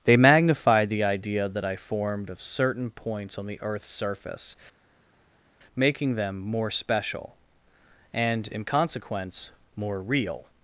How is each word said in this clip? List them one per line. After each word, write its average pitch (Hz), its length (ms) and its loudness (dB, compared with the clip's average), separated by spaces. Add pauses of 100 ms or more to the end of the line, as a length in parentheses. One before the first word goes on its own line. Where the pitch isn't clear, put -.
They 120 120 10
magnified 131 720 6
the 104 140 0
idea 101 440 0
that 98 180 -4
I 95 100 -2
formed 104 540 -4
of 90 120 -12
certain 127 480 -2
points 104 480 -8
on 98 80 -8
the 104 160 -10
earth's 104 300 -6
surface, - 680 -6 (1200)
making 131 400 0
them 98 280 -4
more 110 280 -2
special, - 640 -4 (760)
and 117 360 -2
in 107 160 -8
consequence 113 880 -4 (240)
more 101 260 -4
real. 98 480 -4 (140)